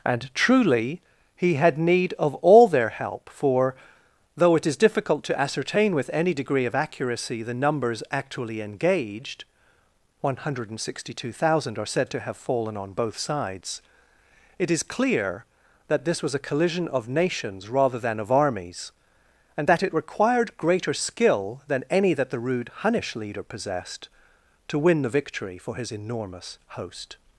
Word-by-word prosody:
And 125 +2 -2
truly 170 - +4 0.4
he 175 -1 +2
had 170 -2 +4
need 180 +3 +3
of 150 -3 0
all 220 - +10
their 115 - +2
help, - - -8
for, 130 -2 +1 0.6
though 175 +1 +6
it 160 - 0
is 155 - 0
difficult 215 -8 +3
to - - -2
ascertain 150 +9 +1
with 130 -4 -1
any 175 +3 +1
degree 140 -4 -1
of 120 - -3
accuracy 125 -5 -3
the 120 +1 -7
numbers 125 -4 -1
actually 130 -5 -5
engaged 105 - -2 0.8
(one 135 -4 -1
hundred 120 -8 -7
sixty 120 - -7
two 120 0 -8
thousand 155 -9 0
are 105 - -5
said - - -1
to - - -5
have - - -8
fallen 110 -5 -4
on 95 0 -10
both 110 -2 -4
sides), 115 - -5 0.8
it 175 -2 -1
is 165 -3 +2
clear 270 - -1 0.4
that 150 +1 0
this 170 -2 -1
was 150 -3 -3
a 140 - -1
collision 170 +4 -1
of 130 -4 -4
nations 130 - -2
rather 130 0 +2
than 110 -2 -3
of 110 +4 -6
armies, 115 -11 +1 0.7
and 150 - -2
that 175 +1 +5
it 190 - -1
required 220 +8 +1
greater 170 -2 +1
skill 125 - +1
than 135 -3 -1
any 185 0 +4
that 140 - -2
the - - -5
rude 120 0 -4
Hunnish 215 - 0
leader 105 -2 -9
possessed, - - -9 0.6
to 150 - -2
win 165 -1 +4
the 125 - -2
victory 115 -10 -4
for 90 - -10
his 120 -3 -7
enormous 105 -4 -9
host. - - -12
140 Hz, 160 wpm, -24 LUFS, 115-170 Hz, 0.8 s, all